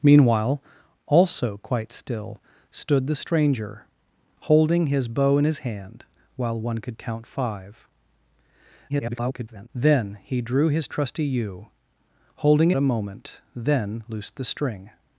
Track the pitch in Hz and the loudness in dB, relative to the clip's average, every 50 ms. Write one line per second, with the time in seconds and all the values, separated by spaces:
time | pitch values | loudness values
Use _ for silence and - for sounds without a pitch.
0 | - 147 147 147 135 120 113 107 107 120 139 139 _ - - _ _ _ _ _ | 8 8 8 10 8 6 4 2 0 0 -2 -4 _ -20 -20 _ _ _ _ _
1 | _ - 143 165 190 175 - - - 110 101 104 - - 131 117 - _ - - | _ 2 4 4 4 4 0 -4 -4 -4 -6 -8 -6 -4 -4 -4 -4 _ -12 -14
2 | - - 120 107 104 104 104 - _ _ _ _ _ _ - - - - 147 135 | -8 -6 -6 -6 -6 -8 -12 -14 _ _ _ _ _ _ -20 -18 -2 0 0 0
3 | 131 139 156 - - - 170 160 151 147 135 110 107 104 104 104 - _ _ _ | 2 -2 -4 -6 -4 -2 0 2 2 2 2 0 -4 -8 -12 -16 -20 _ _ _
4 | _ _ _ _ _ _ _ _ - - 151 156 156 156 170 175 170 139 139 139 | _ _ _ _ _ _ _ _ 0 4 4 4 4 4 2 0 0 0 0 -2
5 | 123 117 113 135 139 139 139 143 147 156 156 - - 120 107 101 95 95 - - | -2 -2 0 0 2 2 4 4 2 0 -2 -2 -6 -8 -8 -8 -10 -14 -16 -20
6 | - _ _ _ _ _ _ - 123 117 117 113 110 117 113 113 - 127 113 - | -20 _ _ _ _ _ _ -6 -4 -4 -4 -4 -4 -4 -4 -4 -6 -8 -12 -8
7 | - 123 113 113 113 - - - 127 117 104 98 95 98 104 - _ _ _ _ | -6 -6 -6 -6 -8 -10 -6 -4 -4 -4 -4 -6 -12 -16 -20 -20 _ _ _ _
8 | _ _ _ _ _ _ _ _ _ _ _ _ _ _ - _ _ _ 143 143 | _ _ _ _ _ _ _ _ _ _ _ _ _ _ -20 _ _ _ -4 -4
9 | - 127 113 - 120 127 131 - 117 - - 101 104 - _ 123 120 151 151 127 | -2 -4 -6 -4 -4 -4 -4 -6 -10 -12 -12 -18 -18 -12 _ 0 2 4 4 4
10 | 107 98 101 98 - - 127 123 120 113 123 135 156 160 143 160 147 - - - | 0 -4 -8 -12 -8 -4 -4 -4 -2 0 0 2 2 2 0 -2 -4 -4 -4 -4
11 | 143 - _ - 151 143 131 120 113 101 92 92 104 - _ _ _ _ _ _ | -4 -4 _ -4 -4 -2 -2 -2 -4 -4 -8 -12 -16 -20 _ _ _ _ _ _
12 | _ _ _ _ _ _ _ - - 147 151 147 165 170 185 139 143 135 123 113 | _ _ _ _ _ _ _ 0 4 4 6 6 6 4 4 2 2 2 2 0
13 | 101 101 98 110 - - - - _ _ _ 123 113 139 147 127 107 101 104 117 | -2 -6 -8 -12 -16 -18 -18 -18 _ _ _ -6 -2 0 0 0 0 -2 -4 -8
14 | 110 - 113 107 101 - _ - 123 - - - 147 131 107 92 98 113 _ _ | -8 -8 -8 -8 -8 -10 _ -8 -8 -6 -4 -4 -4 -4 -4 -8 -14 -18 _ _
15 | _ _ _ | _ _ _